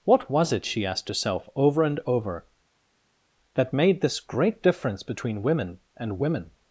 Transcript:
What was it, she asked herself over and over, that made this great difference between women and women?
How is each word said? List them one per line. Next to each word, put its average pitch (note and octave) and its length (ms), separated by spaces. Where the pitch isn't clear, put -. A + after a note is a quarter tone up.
What - 280
was D3+ 200
it, G#2+ 140
she G#2 200
asked - 240
herself G2 480
over D3 280
and D3 220
over, A2 400
that C3 180
made E3 280
this - 180
great F3+ 440
difference C3 420
between G#2+ 400
women G#2+ 340
and G#2+ 200
women? C3 340